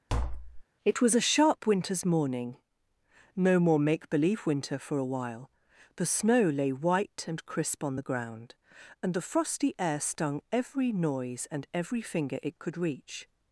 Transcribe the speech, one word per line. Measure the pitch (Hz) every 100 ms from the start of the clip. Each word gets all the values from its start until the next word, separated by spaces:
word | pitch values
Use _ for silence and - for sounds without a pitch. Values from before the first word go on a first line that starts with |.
| _ - - - - - - _ 202
It | -
was | 247
a | 233
sharp | - - 302 - 220
winter's | 196 - 180 185
morning. | 165 139 123 123 123 _ _ _ _ _ _ _ -
No | 185 180
more | 170 151
make | 147 160 -
believe | 151 160 220 -
winter | 143 - 139
for | - 147
a |
while, | 131 131 123 113 - _ _ _ - -
the | 175
snow | - 214 247 185
lay | 139 139
white | 135 165 180 208 - -
and | 160
crisp | - - 151 -
on | 147 131
the |
ground, | 139 127 117 113 120 - _ - - -
and | 190 175
the |
frosty | - 330 311 - 277 -
air | 175 147
stung | - - 156 147 _
every | 233 247 277 254
noise | 202 160 135 127 123 -
and | 147 -
every | 175 170 240
finger | - 175 139 135
it | 147 -
could | - 165
reach. | 170 131 - - - _ _